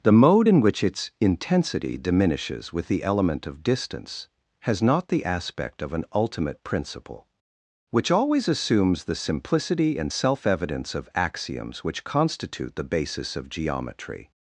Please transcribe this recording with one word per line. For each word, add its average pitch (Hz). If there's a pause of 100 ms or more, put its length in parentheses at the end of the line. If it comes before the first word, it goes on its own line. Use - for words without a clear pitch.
The 110
mode 175
in 185
which 104
its -
intensity 87
diminishes 80
with 82
the 95
element 95
of 76
distance, - (300)
has 104
not 139
the 165
aspect 87
of 73
an 82
ultimate 92
principle; - (640)
which 117
always 277
assumes 95
the 82
simplicity 156
and 78
self -
evidence 76
of 73
axioms 64
which -
constitute -
the 78
basis 73
of 67
Geometry." 65 (180)